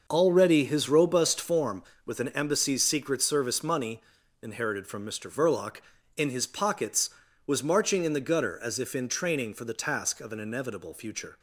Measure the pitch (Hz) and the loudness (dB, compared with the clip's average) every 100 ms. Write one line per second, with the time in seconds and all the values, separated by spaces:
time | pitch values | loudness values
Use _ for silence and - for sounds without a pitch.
0 | _ 156 185 175 185 156 123 147 127 151 | _ 4 8 8 8 6 4 0 6 6
1 | 170 175 160 - - 170 131 95 - _ | 6 4 2 0 0 0 0 -4 -10 _
2 | - 120 123 139 147 143 - 131 - 151 | -10 -6 -4 -2 -2 0 0 0 0 0
3 | 127 131 - 147 123 - 151 165 113 113 | -2 -2 0 0 0 -4 -2 -2 -2 -10
4 | _ _ _ _ 117 104 113 101 92 107 | _ _ _ _ -14 -6 -4 -4 -8 -10
5 | 104 - 95 131 165 117 101 - - _ | -8 -10 -8 0 2 2 -4 -12 -20 _
6 | _ - 147 127 117 - 202 - 110 - | _ -4 -2 -2 -6 -2 -2 0 -2 -2
7 | - - _ _ - 135 139 190 214 190 | -4 -6 _ _ -2 -2 2 2 2 0
8 | 165 147 127 160 113 85 117 120 123 135 | 0 -2 0 0 0 -4 -6 -6 -4 -4
9 | 123 - 175 151 113 98 117 110 - 131 | -4 -4 -2 -2 -4 -8 -8 -6 -4 -2
10 | 87 - 120 110 107 120 127 101 82 76 | -4 -6 -10 -10 -6 -6 -6 -8 -12 -12
11 | 110 104 82 - | -10 -10 -12 -16